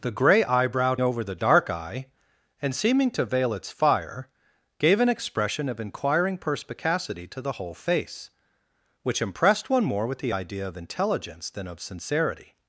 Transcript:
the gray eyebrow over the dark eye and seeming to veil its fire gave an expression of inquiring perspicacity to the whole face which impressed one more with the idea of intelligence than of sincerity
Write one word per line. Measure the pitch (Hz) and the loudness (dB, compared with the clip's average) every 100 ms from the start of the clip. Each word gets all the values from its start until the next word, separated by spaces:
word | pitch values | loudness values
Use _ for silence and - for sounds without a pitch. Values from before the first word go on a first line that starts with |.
the | 123 | -6
gray | 104 135 208 | 4 6 6
eyebrow | - 127 127 131 127 127 | 4 2 2 2 0 2
over | 127 117 | 0 0
the | 98 90 | -4 -2
dark | 110 165 - | 4 4 4
eye | 85 82 120 131 _ _ _ _ _ | -6 -6 -10 -12 _ _ _ _ _
and | 139 | -4
seeming | 131 220 262 262 | 0 2 4 2
to | - | 0
veil | 117 131 127 | 0 0 0
its | 101 - | -2 -8
fire | - 151 110 82 - - _ _ _ _ _ | 2 4 4 -2 -10 -12 _ _ _ _ _
gave | 156 202 | 4 6
an | 240 | 4
expression | 233 - - 104 - 143 | 0 -4 -2 0 -2 -4
of | 113 | -4
inquiring | 107 - 139 156 185 190 | -8 -4 0 2 0 -2
perspicacity | - 143 - 120 160 175 - 87 90 | -4 -4 -6 -6 -2 -2 -4 -8 -8
to | - | -8
the | 131 | -8
whole | - 90 | -6 -8
face | 85 - 175 90 - - _ _ _ _ _ _ _ | -6 0 0 -2 -14 -18 _ _ _ _ _ _ _
which | 127 - | -4 -2
impressed | 104 - 180 208 - | -2 2 2 2 0
one | 262 | 0
more | 185 101 113 | 2 0 -2
with | 131 | -2
the | 127 | -2
idea | 98 87 98 98 | -2 -4 -6 -6
of | 87 | -8
intelligence | 85 - 202 170 - 82 - | -10 -4 -2 -2 -6 -12 -12
than | - 92 | -10 -10
of | 87 | -10
sincerity | - 90 - 147 151 82 - _ | -12 -12 -4 -2 -2 -4 -14 _